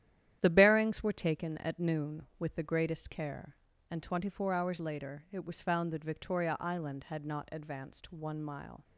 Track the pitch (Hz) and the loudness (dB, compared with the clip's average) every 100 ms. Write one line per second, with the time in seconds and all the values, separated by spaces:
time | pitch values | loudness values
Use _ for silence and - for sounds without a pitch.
0 | _ _ _ _ 180 170 202 220 220 214 | _ _ _ _ 6 10 10 10 4 0
1 | 214 - 165 160 165 156 - 165 170 160 | -2 0 0 0 -4 -4 -6 -2 0 0
2 | 147 156 - _ 165 - 151 165 160 160 | -2 -6 -14 _ -4 -4 -2 0 0 -2
3 | - - 147 135 - - _ _ _ 165 | -6 -6 -6 -6 -12 -20 _ _ _ -10
4 | - 175 196 - 196 180 180 165 160 147 | -4 -2 -2 -2 0 0 0 -2 -4 -6
5 | 139 143 - 196 170 170 - 170 170 160 | -8 -12 -10 -10 -6 -4 0 0 0 -2
6 | 156 160 - 180 165 151 175 175 147 139 | -4 -8 -2 0 0 0 -2 -2 -4 -6
7 | - 156 147 147 - 160 151 139 135 - | -8 -8 -4 -6 -6 -10 -8 -10 -10 -14
8 | - 160 156 156 151 143 - - - | -14 -8 -6 -4 -6 -8 -10 -14 -18